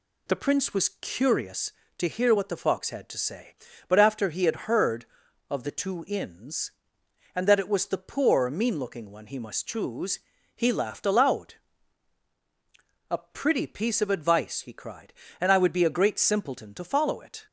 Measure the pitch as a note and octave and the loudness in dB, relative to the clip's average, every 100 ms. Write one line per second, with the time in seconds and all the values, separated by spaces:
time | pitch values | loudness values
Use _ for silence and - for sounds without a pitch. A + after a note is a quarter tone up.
0 | _ _ - F#3 - C#4+ - G3+ - _ | _ _ -4 -2 2 2 0 -2 -2 _
1 | - - C4+ F#3 F#2+ F#2+ - _ _ - | -12 0 2 2 -2 -8 -10 _ _ -4
2 | E3+ - B3 G#3+ G3 E3+ D#3+ A2+ - A2 | -4 0 4 4 2 -2 0 0 -4 -10
3 | - - - F#2 - _ - - _ F#3 | -10 -8 -8 -8 -16 _ -20 -20 _ 6
4 | G#3+ G#3 F#3+ D#3 F3 D#3+ - A3+ C#3 A#2 | 6 4 -4 2 0 0 -2 2 2 -2
5 | - _ _ _ _ C#3 C3 - F#3+ F3+ | -10 _ _ _ _ -6 -6 -6 -6 -8
6 | - G3+ A#2 F2 A#2+ - - _ _ _ | -6 -6 -6 -12 -10 -8 -8 _ _ _
7 | _ _ _ F3+ F#3 G3+ F#3 G3 - F3+ | _ _ _ -2 4 4 4 -2 0 -6
8 | - - C4 D3+ B2 D#3 B3 E3 B2+ B2 | -4 2 4 4 2 0 0 0 -4 -8
9 | G#2 G#2 G#2+ C3+ A2 - - A3+ D#3 A#2+ | -12 -14 -10 -8 -6 -8 -6 -4 -4 -4
10 | F#3+ - _ _ _ _ B3 F3+ A2 - | -6 -8 _ _ _ _ 0 0 -4 -4
11 | G3+ G#3 C#4 B2 F2 - _ _ _ _ | 2 4 4 2 -6 -20 _ _ _ _
12 | _ _ _ _ _ _ _ _ _ _ | _ _ _ _ _ _ _ _ _ _
13 | _ F3 _ - D4 D4+ C#3+ - A#3 - | _ -8 _ -4 0 0 -2 -4 -2 -2
14 | G3 G3 D3+ E3 G#2 - - - A#2+ F2+ | -2 0 2 2 0 -10 -12 -12 -14 -14
15 | - _ - - F#3 F#3+ F3+ D#3+ E3+ C#3+ | -20 _ -20 -2 4 4 4 4 2 4
16 | G3+ - - G#3+ G3 B2+ G#2 G2+ F3 C#4 | 2 2 0 0 -2 -10 -10 -12 -2 0
17 | D4+ G2 A2 - - | 0 -2 -8 -18 -18